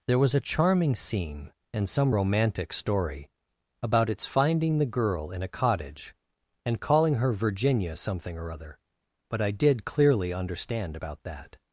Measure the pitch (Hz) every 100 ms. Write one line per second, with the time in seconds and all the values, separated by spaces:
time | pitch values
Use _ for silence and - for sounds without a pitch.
0 | - 127 139 139 - - 175 185 160 123
1 | - 104 82 73 73 _ _ 110 98 -
2 | 139 107 98 104 113 - 82 - - 101
3 | 82 71 73 _ _ _ _ _ 117 117
4 | 113 107 - 135 143 165 160 156 139 123
5 | 110 85 78 90 92 - 127 95 71 -
6 | - _ _ _ _ _ 120 117 - 151
7 | 160 127 131 104 110 98 135 127 87 80
8 | - 90 90 85 85 78 76 - _ _
9 | _ _ _ 110 104 104 147 123 - -
10 | 147 117 90 90 92 87 - 117 85 78
11 | 80 76 90 76 73 - _